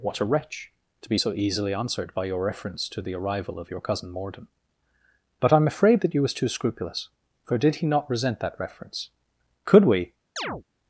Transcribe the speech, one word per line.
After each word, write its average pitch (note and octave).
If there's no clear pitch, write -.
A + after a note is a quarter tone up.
What G2+
a G#2
wretch! -
to -
be G#2+
so G#2
easily G2+
answered G2
by F#2+
your F#2
reference G2
to -
the F#2
arrival F#2+
of E2+
your F2
cousin F#2
Morden! F#2
But B2+
I D#3
am D#3
afraid G#3
that E3+
you C#3+
was C3+
too B2
scrupulous: -
for B2
did D3+
he E3
not D3
resent A#2+
that -
reference? -
Could G3
we F#2